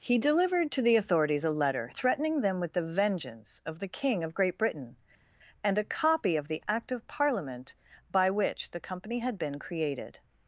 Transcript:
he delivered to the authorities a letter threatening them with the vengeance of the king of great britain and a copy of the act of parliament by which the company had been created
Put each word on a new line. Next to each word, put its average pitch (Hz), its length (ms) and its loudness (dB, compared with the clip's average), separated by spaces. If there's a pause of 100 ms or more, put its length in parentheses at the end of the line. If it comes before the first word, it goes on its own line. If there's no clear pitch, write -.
he 247 140 2
delivered 330 540 2
to 269 100 -2
the 233 140 6
authorities 156 480 4
a 160 80 2
letter 135 400 0
threatening 302 480 0
them 190 220 0
with 175 100 -2
the 165 160 -2
vengeance 165 800 -2
of 160 160 -8
the 196 80 -4
king 226 340 -2
of 160 100 -4
great 185 240 0
britain 135 380 -2 (680)
and 196 160 2
a 214 60 0
copy 254 540 0
of 147 100 -4
the 156 180 -4
act - 260 -4
of 240 160 -6
parliament 156 680 -2 (360)
by 190 200 4
which 196 420 -2
the 175 80 -6
company 214 400 -6
had 226 180 -4
been 147 220 -4
created 147 600 -4 (280)